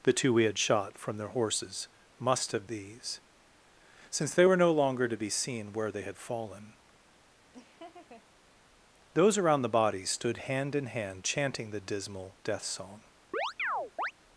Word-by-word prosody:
The 130 - +6
two 130 -3 +4
we 115 0 +6
had 105 -3 0
shot - - +2
from - - -7
their 105 -1 -7
horses 115 -3 -1 0.3
must - - +1
have - - -2
these: 110 +1 -8 0.9
since - - -1
they 180 - +9
were 185 +1 +8
no 175 -2 +7
longer 135 -4 +3
to 115 -1 -4
be 110 -1 -5
seen 110 -1 -2
where 110 -1 -3
they 100 - -6
had 100 -2 -10
fallen. 110 -3 -9 2.4
Those 215 0 +6
around 160 -8 +4
the 120 -2 +2
bodies 100 -5 +2
stood 120 -1 -2
hand 135 +1 -2
in 145 -2 0
hand 100 -6 -7
chanting 130 -6 -1
the 105 - -6
dismal 95 -1 -8
death - - -4
song. - - -6
115 Hz, 150 wpm, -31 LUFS, 105-135 Hz, 2.4 s, they